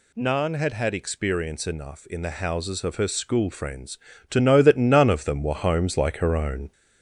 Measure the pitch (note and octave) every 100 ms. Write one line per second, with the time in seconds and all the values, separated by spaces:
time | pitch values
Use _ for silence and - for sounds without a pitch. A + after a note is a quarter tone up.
0 | _ - B2+ C#3 D#3 D#3 D3+ A2 A2+ G2
1 | - - G2+ F2 D#2+ D2+ - D#2+ C#2 C#2+
2 | - E2+ E2+ D#2+ F2+ E2+ F#2 F#2+ F2+ -
3 | G2+ - - A#2+ G2 - C#2+ C2+ C2 -
4 | - - _ B2+ B2+ C#3 C#3+ B2 B2 C#3
5 | C3 D#2+ - C#2+ D2 D2 F#2 E2 F2+ -
6 | C#2+ - E2+ D#2+ D2+ C2 C#2 _ _ _